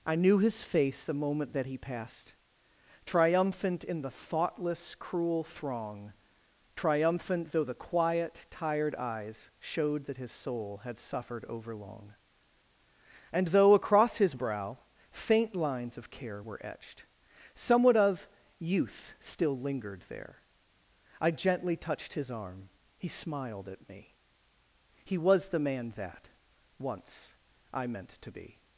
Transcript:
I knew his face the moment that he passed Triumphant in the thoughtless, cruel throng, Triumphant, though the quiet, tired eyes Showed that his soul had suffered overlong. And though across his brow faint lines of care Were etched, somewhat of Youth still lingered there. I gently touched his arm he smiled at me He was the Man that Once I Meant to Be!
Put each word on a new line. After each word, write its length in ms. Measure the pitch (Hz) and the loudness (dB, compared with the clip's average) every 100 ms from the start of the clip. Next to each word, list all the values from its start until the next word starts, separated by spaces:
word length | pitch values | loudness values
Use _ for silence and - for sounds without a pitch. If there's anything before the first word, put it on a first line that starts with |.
I 100 | - | 0
knew 240 | 165 185 202 | 4 6 6
his 240 | 220 220 | 4 0
face 420 | - 170 139 135 | 0 2 2 0
the 80 | - | -6
moment 400 | 143 143 147 139 | -2 -2 -2 -2
that 120 | 139 | -2
he 120 | 131 131 | -4 -8
passed 560 | 135 120 113 - - _ _ _ _ _ _ - | -8 -8 -8 -14 -20 _ _ _ _ _ _ -20
Triumphant 800 | - 175 165 180 190 185 190 180 | 0 4 6 6 4 2 -2 -2
in 200 | - 165 | -2 -4
the 80 | 131 | -4
thoughtless, 840 | - - 160 175 - 175 165 - | -10 -4 0 0 -2 -4 -4 -8
cruel 480 | - - 175 170 165 | -14 -6 -2 0 0
throng, 720 | 156 - 143 120 107 104 101 - _ _ _ _ _ | -4 -8 -6 -4 -6 -10 -14 -18 _ _ _ _ _
Triumphant, 760 | - 165 151 165 175 - 175 160 | -2 2 4 4 2 0 -2 0
though 120 | 160 | -2
the 120 | 131 | 0
quiet, 720 | 120 - 175 165 170 170 - - | -6 -2 2 2 2 -2 -8 -20
tired 460 | - 160 151 151 | -6 -2 0 -2
eyes 560 | - 123 110 107 110 - _ | -2 -4 -4 -6 -10 -16 _
Showed 460 | - - 151 147 | -6 -2 0 -2
that 120 | 139 135 | -4 -8
his 140 | 123 | -8
soul 500 | - - 120 104 101 | -8 -6 -4 -6 -8
had 140 | 123 113 | -10 -10
suffered 480 | - 135 - 117 110 | -6 -6 -6 -10 -8
overlong. 680 | 117 113 110 101 104 101 107 _ _ _ _ _ _ _ _ _ - - | -8 -8 -10 -10 -14 -18 -20 _ _ _ _ _ _ _ _ _ -20 -4
And 160 | 175 180 | -2 4
though 260 | 196 202 | 8 10
across 440 | 202 - 208 226 - | 8 8 6 6 4
his 160 | 190 | 2
brow 460 | 131 120 104 101 123 _ _ _ | 2 -2 -2 -4 -8 _ _ _
faint 440 | - - 220 226 | -14 2 4 4
lines 420 | 190 151 127 120 120 | 0 0 0 -4 -8
of 120 | - | -14
care 320 | - 120 104 | -12 -10 -8
Were 260 | 107 104 | -10 -10
etched, 400 | 107 - - - - _ _ - - | -10 -12 -16 -20 -20 _ _ -20 -20
somewhat 440 | - - 240 247 220 | -10 4 6 8 8
of 320 | 202 180 - _ _ _ | 6 2 -8 _ _ _
Youth 540 | 165 190 120 - - - | 0 0 0 -4 -16 -14
still 360 | - - 160 131 | -12 0 0 0
lingered 480 | 139 139 104 95 - | -2 -4 -6 -12 -12
there. 300 | 53 - - _ _ _ _ _ _ _ - | -12 -12 -18 _ _ _ _ _ _ _ -2
I 100 | 160 | -2
gently 420 | 151 185 180 180 165 | 2 0 2 0 -4
touched 360 | - 147 - | -2 -4 -4
his 180 | 160 127 | -6 -6
arm 380 | 117 95 92 98 _ _ _ | -6 -8 -12 -18 _ _ _
he 120 | 180 | -6
smiled 580 | - 170 143 127 101 92 | -4 -4 -6 -6 -8 -10
at 220 | 95 - | -14 -14
me 260 | 98 101 _ _ _ _ _ _ _ _ _ | -18 -18 _ _ _ _ _ _ _ _ _
He 140 | - 185 | -4 0
was 320 | 170 190 - | 6 4 4
the 100 | 165 | 0
Man 300 | 143 131 117 | 0 -2 -6
that 380 | 107 92 - - _ _ _ _ _ | -8 -10 -10 -20 _ _ _ _ _
Once 560 | 131 98 - - - _ _ _ _ | -6 -6 -10 -14 -16 _ _ _ _
I 140 | 131 123 | -6 -4
Meant 320 | 107 - - | -6 -10 -16
to 100 | - | -14
Be! 300 | 92 82 - _ | -14 -16 -20 _